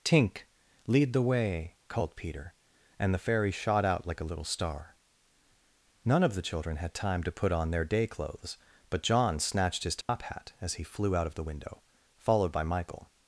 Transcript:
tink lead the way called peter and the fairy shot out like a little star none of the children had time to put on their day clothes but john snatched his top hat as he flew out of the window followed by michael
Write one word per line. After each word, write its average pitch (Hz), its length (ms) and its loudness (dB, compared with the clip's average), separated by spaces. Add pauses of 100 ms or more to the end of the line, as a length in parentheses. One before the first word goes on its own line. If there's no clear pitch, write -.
tink 135 400 4 (440)
lead 131 260 4
the 131 80 4
way 107 540 0 (120)
called - 280 -4
peter 76 400 -10 (420)
and 95 160 2
the 90 100 -2
fairy 107 280 2
shot 104 340 2
out 92 220 0
like 85 120 -6
a 82 60 -4
little 80 180 -6
star 76 540 -6 (1040)
none 147 200 4
of 135 100 2
the 95 80 -2
children 80 360 -4
had 82 160 -6
time 92 300 -2
to 82 80 -2
put 95 200 0
on 82 180 2
their 82 160 0
day 110 220 0
clothes - 500 -8 (320)
but - 140 -2
john 113 360 2
snatched 92 440 0
his 82 120 -2
top - 280 -4
hat - 360 -12
as 90 140 -4
he - 100 -6
flew 101 320 0
out 85 120 2
of 78 80 -8
the 78 140 -6
window 73 360 -10 (340)
followed 101 360 2
by 78 100 -2
michael 85 460 -4 (180)